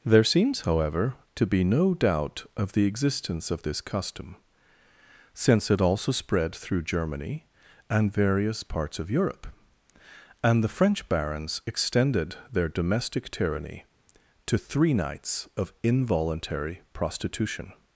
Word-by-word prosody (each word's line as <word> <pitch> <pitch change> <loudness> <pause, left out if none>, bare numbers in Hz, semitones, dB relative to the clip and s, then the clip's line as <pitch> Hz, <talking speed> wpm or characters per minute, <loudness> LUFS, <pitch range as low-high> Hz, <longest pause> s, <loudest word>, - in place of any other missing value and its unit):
There 110 -1 +8
seems, 215 - +4
however, 80 - 0 0.2
to 120 - +3
be 95 -4 +2
no 165 - +4
doubt 75 - 0
of 100 -2 -3
the 105 -2 +4
existence 115 - -1
of - - -3
this 75 0 -3
custom; - - -6 1.0
since 110 - +4
it 105 -2 +4
also 95 +7 +2
spread 95 -8 0
through 95 -3 -3
Germany, 80 - -4 0.4
and 105 -1 +2
various 100 +1 +1
parts 80 -6 -5
of - - -7
Europe; - - -1 0.9
and 115 -1 +5
the 110 - -2
French 200 +2 +3
barons 75 -2 -2
extended 125 -2 +1 0.2
their 85 -2 +1
domestic 90 +8 -2
tyranny - - -4 0.6
to - - +3
three 150 0 +2
nights 100 - -2
of - - -3
involuntary 80 - 0
prostitution. - - -4
100 Hz, 125 wpm, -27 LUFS, 80-120 Hz, 1.0 s, There